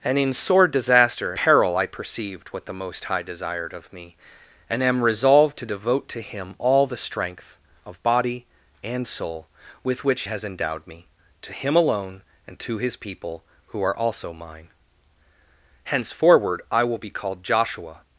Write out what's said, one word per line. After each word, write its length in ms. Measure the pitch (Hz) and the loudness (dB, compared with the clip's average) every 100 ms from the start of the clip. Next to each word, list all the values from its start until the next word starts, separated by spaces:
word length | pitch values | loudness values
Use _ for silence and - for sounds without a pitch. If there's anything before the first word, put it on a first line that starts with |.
"And 140 | 139 139 | 0 0
in 160 | 135 | 0
sore 340 | 127 - 185 180 | -2 2 6 6
disaster 640 | 139 120 123 120 - 95 | 4 4 6 6 0 -6
peril 440 | 92 - 143 98 87 | 0 4 6 6 2
I 100 | 95 | -2
perceived 600 | - 107 - 101 90 - | -6 -8 -6 -6 -8 -10
what 180 | 95 | -12
the 80 | - | -10
Most 320 | 95 92 85 | -8 -8 -10
High 180 | - 92 | -4 -4
desired 500 | 87 87 87 87 82 | -4 -8 -6 -6 -8
of 200 | 87 - | -12 -14
me, 220 | 92 87 _ - - - _ _ | -18 -18 _ -20 -20 -20 _ _
and 100 | 123 | 0
am 220 | 127 127 | 2 2
resolved 540 | 117 107 135 143 151 - | 2 4 6 6 6 0
to 80 | 113 | -8
devote 420 | 101 107 135 - | -4 0 -2 -2
to 120 | 120 | -12
Him 340 | 107 104 92 92 | -10 -10 -10 -2
all 300 | 123 135 139 | 2 4 2
the 100 | 123 | -2
strength 580 | - - 90 90 - - _ _ | -6 -4 -4 -6 -20 -20 _ _
of 160 | - 92 | -20 -4
body 460 | 117 123 123 123 _ _ _ _ | 2 2 0 -4 _ _ _ _
and 240 | 113 123 123 | -6 -6 -6
soul 400 | - 87 82 - _ - - | -6 -6 -8 -14 _ -20 -6
with 200 | 131 127 | -4 0
which 200 | 139 127 | 0 0
Has 200 | 98 107 | -2 -6
endowed 420 | 101 92 80 80 90 | -6 -4 -4 -4 -10
me, 220 | 82 - _ _ _ | -18 -20 _ _ _
to 100 | - | -16
Him 220 | - 135 | -6 2
alone, 480 | 160 160 107 95 95 _ _ - | 4 4 0 -4 -12 _ _ -20
and 140 | 92 | -12
to 180 | - 110 | -6 -4
His 160 | 123 | -4
people, 480 | - 104 92 85 82 _ _ _ | -4 -10 -8 -8 -10 _ _ _
who 160 | 107 | -2
are 140 | 95 98 | -2 0
also 360 | 113 - 90 | -2 -2 -10
mine. 360 | 82 82 80 85 _ _ _ _ _ _ _ _ _ _ _ | -10 -14 -16 -20 _ _ _ _ _ _ _ _ _ _ _
Henceforward 760 | - 135 113 - 165 160 101 87 - | -4 -4 -4 4 6 8 6 -4 0
I 140 | 110 | 0
will 140 | 120 113 | 0 -2
be 120 | 104 | -6
called 320 | - 101 92 | -8 -8 -8
Joshua... 640 | 87 113 117 - 82 82 _ | 0 0 0 -6 -12 -16 _